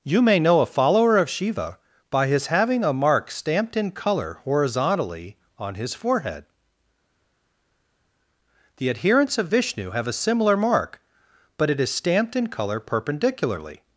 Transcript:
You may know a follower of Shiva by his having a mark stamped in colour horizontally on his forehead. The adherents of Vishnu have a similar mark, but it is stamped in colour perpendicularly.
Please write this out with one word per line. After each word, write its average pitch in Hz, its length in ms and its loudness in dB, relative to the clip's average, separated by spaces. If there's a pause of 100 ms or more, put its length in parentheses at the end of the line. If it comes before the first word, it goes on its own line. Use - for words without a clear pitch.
You 180 200 2
may 214 160 6
know 165 220 6
a 120 100 0
follower 208 460 4
of 180 120 2
Shiva 101 480 -6 (320)
by 135 160 0
his 139 220 0
having 226 360 0
a 160 80 0
mark 135 380 0
stamped 202 480 -4
in 208 140 -2
colour 175 540 -4
horizontally 127 920 -2 (220)
on 101 160 -8
his 113 180 -8
forehead. 139 520 -4 (2250)
The 127 120 -2
adherents 226 480 2
of 185 120 -4
Vishnu 151 420 -2
have 113 160 -2
a 120 60 -2
similar 214 440 2
mark, 202 460 0 (560)
but - 120 2
it 139 100 -2
is 131 100 0
stamped 208 460 0
in 247 120 0
colour 107 300 -4
perpendicularly. 117 1040 -2 (160)